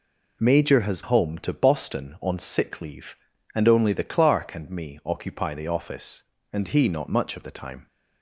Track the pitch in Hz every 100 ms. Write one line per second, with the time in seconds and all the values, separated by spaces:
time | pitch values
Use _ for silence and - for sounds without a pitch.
0 | _ _ _ _ 117 143 143 135 104 92
1 | - 123 80 85 - 82 131 143 - 71
2 | 69 80 92 90 - - - - 80 71
3 | - - _ _ _ 113 107 117 110 101
4 | - - 160 104 - 85 76 90 78 71
5 | - 85 95 - 87 76 78 85 - -
6 | - - _ _ _ 104 95 147 120 80
7 | - 113 - - 73 - 67 65 _ _
8 | _ _